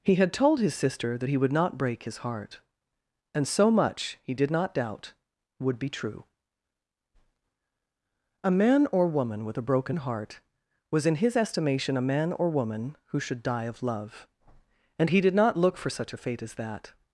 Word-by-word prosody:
He 195 -2 +5
had 185 -1 +4
told 290 +3 +5
his 200 -9 +2
sister 120 -4 -2
that 125 +1 -4
he 140 - +1
would 135 0 +2
not 165 0 +1
break 125 -4 -3
his 115 -2 -9
heart; 115 -4 -8 0.7
and 145 -3 0
so 205 - +5
much, 195 -5 +1
he 130 - -6
did 140 +3 +1
not 170 +3 -1
doubt, 115 -8 -5 0.5
would 130 -2 -2
be 135 - -4
true. 110 -6 -8 2.2
A 190 - +3
man 250 +10 +6
or 180 -1 +4
woman 120 -9 -2
with 110 - -8
a 130 - -4
broken 135 +5 0
heart 115 -9 -7 0.5
was 155 +1 +1
in 160 -2 +4
his 240 - +2
estimation 145 - 0
a 125 +1 0
man 155 +6 0
or 175 0 0
woman 125 -2 -3
who 145 - -3
should 130 -3 -5
die 120 -1 -3
of 115 +1 -9
love; 110 -4 -6 0.7
and 160 0 +3
he 195 +2 +6
did 190 0 +4
not 215 -1 +5
look 180 +1 +3
for 140 - -4
such 135 - -6
a - - -10
fate 120 -3 -6
as 115 - -11
that. 110 -3 -10
140 Hz, 190 wpm, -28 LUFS, 120-180 Hz, 2.2 s, man